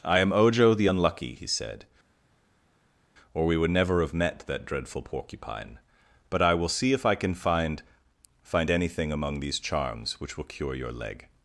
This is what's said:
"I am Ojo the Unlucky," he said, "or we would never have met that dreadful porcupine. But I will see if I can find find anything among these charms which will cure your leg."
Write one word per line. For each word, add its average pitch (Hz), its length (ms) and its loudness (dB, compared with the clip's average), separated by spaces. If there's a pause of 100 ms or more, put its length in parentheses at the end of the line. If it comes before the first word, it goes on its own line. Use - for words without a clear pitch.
"I 87 160 4
am 95 140 4
Ojo 113 400 6
the 107 140 2
Unlucky," 85 500 0
he 58 120 -14
said, - 360 -6 (1500)
"or 80 120 2
we 85 100 4
would 82 140 2
never 90 320 2
have 76 100 -2
met 85 360 -2
that 65 180 -6
dreadful 69 380 -6
porcupine. - 760 -12 (500)
But 90 120 0
I 87 120 6
will 85 160 0
see 127 240 0
if 127 120 -2
I 107 100 4
can 92 200 -2
find 82 480 -2 (580)
find 82 300 0
anything 85 400 0
among 73 300 -4
these 69 180 -6
charms 60 640 -6
which - 160 -10
will - 80 -8
cure - 280 -8
your 64 200 -8
leg." 55 340 -12 (180)